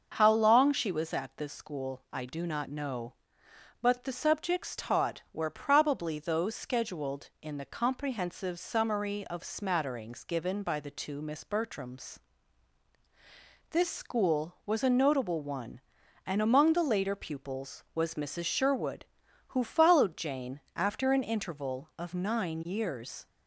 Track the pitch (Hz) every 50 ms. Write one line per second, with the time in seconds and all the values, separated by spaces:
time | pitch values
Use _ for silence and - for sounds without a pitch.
0 | _ _ - - 214 220 220 220 220 214 226 247 269 294 277 - - 220 165 151
1 | 160 - - 139 135 131 _ - 151 147 - - - - 151 139 131 131 131 -
2 | _ _ - 131 127 127 151 165 175 175 156 147 143 - 147 151 147 143 131 120
3 | 117 120 _ _ _ _ _ _ _ - - - - - _ _ - 247 247 247
4 | _ 277 247 - - 302 311 311 - - 349 359 - - - - - - 214 165
5 | 143 120 113 - _ _ - 156 160 156 _ - - - 285 294 302 294 269 190
6 | 170 170 156 151 - - 160 160 175 214 214 - - - 254 233 233 - 190 156
7 | 147 135 139 143 - - _ _ - 156 147 143 143 _ - - 240 254 262 -
8 | 285 277 247 214 185 180 - - - 185 175 175 - - - 226 226 226 214 208
9 | 208 202 202 208 202 - 175 170 - - - - 208 196 185 165 147 135 123 117
10 | 107 110 123 - - - 175 165 160 180 190 208 196 185 156 151 143 143 - -
11 | - - 143 143 151 151 151 - - _ 208 214 226 220 - - 131 123 127 131
12 | - - - - _ _ _ _ _ _ _ _ _ _ _ _ _ _ _ _
13 | _ _ _ _ - - - - - - - _ _ _ - 330 359 - - -
14 | - - - 240 202 170 156 147 156 175 - _ _ - 214 214 - 254 247 247
15 | 269 285 302 285 226 190 170 160 143 143 143 135 120 113 123 120 _ _ _ _
16 | _ _ _ _ _ - 190 208 214 226 240 277 302 320 311 349 330 285 220 196
17 | 196 190 202 202 - - 151 139 _ 139 135 131 135 - - - _ _ _ 160
18 | 165 160 - 151 147 143 - 175 170 - - - 262 277 285 226 165 139 127 -
19 | - _ _ _ _ _ _ _ _ _ - 254 240 - - - 320 339 359 302
20 | 233 180 151 - - 156 135 131 127 127 131 143 _ _ _ - 175 202 - -
21 | 262 262 269 269 254 - 226 214 - - 156 139 143 131 131 131 156 _ _ -
22 | 170 170 - 180 180 202 226 240 196 170 160 160 165 170 190 220 226 180 139 117
23 | 117 - - - - _ _ _ _